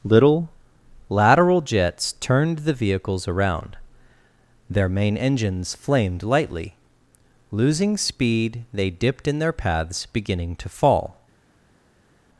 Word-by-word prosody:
Little, 145 +10 +5 0.6
lateral 155 - +6
jets 105 - -1
turned 150 +5 +1
the 155 +1 -1
vehicles 95 -6 -3
around. 95 -2 -2 0.9
Their 100 -2 +1
main 105 +3 0
engines 110 -8 -2
flamed 100 -11 0
lightly; 115 - -1 0.8
losing 155 - +1
speed, 115 - -1
they 95 -2 -2
dipped 125 - -3
in 145 +1 0
their 165 +1 0
paths, 80 - -4
beginning 95 -6 -4
to - - -12
fall. - - +1
110 Hz, 105 wpm, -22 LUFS, 95-140 Hz, 0.9 s, lateral